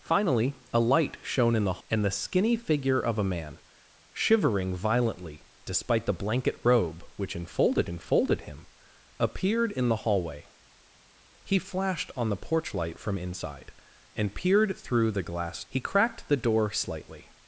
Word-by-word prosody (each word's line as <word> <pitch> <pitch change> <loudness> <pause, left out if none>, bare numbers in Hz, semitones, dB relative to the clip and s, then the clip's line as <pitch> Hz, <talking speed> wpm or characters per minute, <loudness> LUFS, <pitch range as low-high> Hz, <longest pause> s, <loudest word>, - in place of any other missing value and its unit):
Finally 140 - +2 0.2
a 115 - +5
light 135 +6 +3
shone 115 -3 +2
in 110 - +2
the 95 -2 -2
and 110 -1 +1
the 100 - +2
skinny 195 - +1
figure 145 - +1
of 115 -2 -1
a 100 -2 +1
man, 80 -5 -6 0.5
shivering 100 - +2
violently 95 -6 -1 0.2
despite 115 +4 0
the 100 - +1
blanket 110 +8 -1
robe 90 -9 +3
which 100 -2 -5
enfolded 85 0 +1
enfolded 85 -1 +1
him, - - -14 0.5
appeared 225 +3 +1
in 125 -7 0
the 115 -2 +1
hallway. 85 -9 -1 1.0
He 195 - +2
flashed 185 -3 -3
on 120 -3 -1
the 100 - 0
porch 160 - -2
light 85 0 -4
from 100 -2 -3
inside 90 -6 -8 0.4
and 105 -2 -2
peered 195 +2 +3
through 115 -2 +1
the 100 -2 -2
glass 85 0 -5
he 130 - -2
cracked 225 - +1
the 145 - +4
door 110 -4 +2
slightly. - - -5
110 Hz, 155 wpm, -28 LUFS, 95-145 Hz, 1.0 s, a